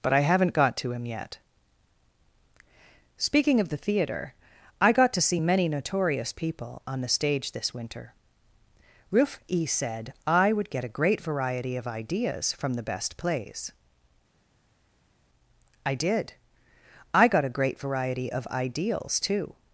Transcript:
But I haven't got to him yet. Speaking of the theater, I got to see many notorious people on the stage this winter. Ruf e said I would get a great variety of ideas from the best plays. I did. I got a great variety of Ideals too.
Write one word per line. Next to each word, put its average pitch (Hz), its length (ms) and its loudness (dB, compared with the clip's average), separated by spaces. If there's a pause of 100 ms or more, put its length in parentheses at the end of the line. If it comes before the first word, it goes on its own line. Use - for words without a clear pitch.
But 131 120 0
I 139 80 6
haven't 180 320 4
got 135 240 4
to 123 140 -4
him 120 140 -6
yet. 113 340 -8 (1800)
Speaking 285 420 4
of 190 100 0
the 147 80 -4
theater, - 560 -2 (460)
I 208 120 6
got 254 220 4
to 175 80 0
see 175 180 0
many 175 300 2
notorious 151 640 -2
people 123 560 -8
on 131 140 -4
the 123 60 -4
stage 143 440 0
this - 220 -6
winter. 117 400 -12 (1000)
Ruf 262 360 4
e 165 180 0
said 113 480 -4 (120)
I 180 260 4
would 208 180 -2
get 127 140 -4
a 113 140 -8
great 180 220 2
variety 127 560 -4
of 120 120 -6
ideas 127 680 -4
from 131 160 -2
the 120 80 -4
best 104 360 -6
plays. 156 540 -6 (2250)
I 139 80 0
did. 175 400 0 (800)
I 202 140 8
got 180 180 4
a 131 60 -2
great 135 280 0
variety 131 540 -4
of 127 180 -4
Ideals 131 680 -2
too. - 360 -2 (200)